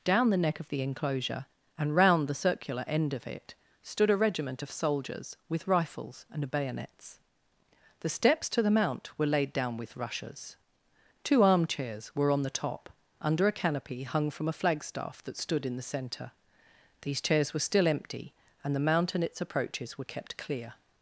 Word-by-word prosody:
Down 220 +6 +5
the 195 - +3
neck 155 -3 +1
of 165 - -10
the 140 -2 -2
enclosure, 135 -1 -2 0.3
and 150 -1 -1
round 175 -5 +7
the 145 - -2
circular 140 -5 -1
end 155 -2 0
of 130 - -6
it, - - -10 0.3
stood 210 0 +2
a 205 - +6
regiment 155 -11 0
of 145 -1 -8
soldiers 145 -4 -3
with 165 +2 -3
rifles 170 -8 -1
and 145 -4 -4
bayonets. 140 -3 -5 0.8
The 165 - -3
steps 240 - +4
to 235 - +3
the 210 - +4
mount 215 0 +1
were 150 - +3
laid 145 -2 +2
down 125 -4 -2
with 115 0 -10
rushes. - - -7 0.7
Two 270 -7 +7
armchairs 145 - +2
were 145 0 +3
on 140 0 +2
the 135 - -2
top, - - -5 0.3
under 160 +6 +3
a - - +4
canopy 140 - -3
hung 150 +2 0
from 155 +2 -4
a 160 - -2
flagstaff 165 -5 -2
that - - -9
stood 150 -4 -1
in 125 -1 -3
the 130 - -7
centre. 125 -1 -6 0.7
These 140 -1 -2
chairs 150 -2 +3
were 155 - -2
still 190 +2 +4
empty, 145 - -3 0.3
and 140 0 -1
the - - 0
mount 165 +5 +3
and 170 - +1
its - - -4
approaches - - -4
were - - -6
kept - - -9
clear. - - -6
150 Hz, 185 wpm, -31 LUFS, 140-175 Hz, 0.8 s, round